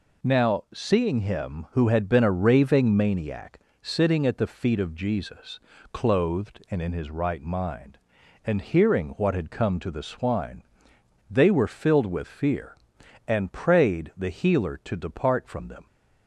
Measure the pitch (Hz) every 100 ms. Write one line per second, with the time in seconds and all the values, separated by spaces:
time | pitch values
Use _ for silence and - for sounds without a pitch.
0 | _ _ 127 131 117 98 _ - - 220
1 | 240 127 95 87 67 76 78 131 113 113
2 | 98 120 113 90 107 131 135 139 123 104
3 | 104 95 73 62 - - _ _ - -
4 | 165 160 135 - 107 - 127 107 92 80
5 | 98 107 - - - - _ - - -
6 | 117 98 85 87 104 - _ 92 85 87
7 | 76 78 87 82 76 92 90 65 - -
8 | _ _ _ _ - 101 - 165 220 139
9 | 73 - 101 92 80 - 110 90 95 76
10 | - - 123 113 65 - _ _ _ _
11 | _ _ _ 98 175 175 101 - 156 151
12 | 104 85 - - 143 120 - - _ _
13 | - - - 110 95 - - 180 123 82
14 | 78 - 92 - 180 165 87 71 - 95
15 | 85 - 131 127 - 82 90 - - _
16 | _ _